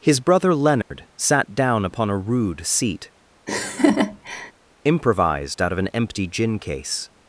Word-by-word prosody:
His 150 -3 +4
brother 180 +5 +4
Leonard 145 -6 0
sat - - +2
down 115 -4 +1
upon 110 +4 -2
a 100 - -1
rude 105 - -3
seat, - - 0 1.7
improvised 100 - +1
out 90 +1 +1
of 95 - -4
an 95 - -1
empty 110 -4 -3
gin 110 +5 -2
case. - - -6
115 Hz, 130 wpm, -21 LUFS, 95-135 Hz, 1.7 s, His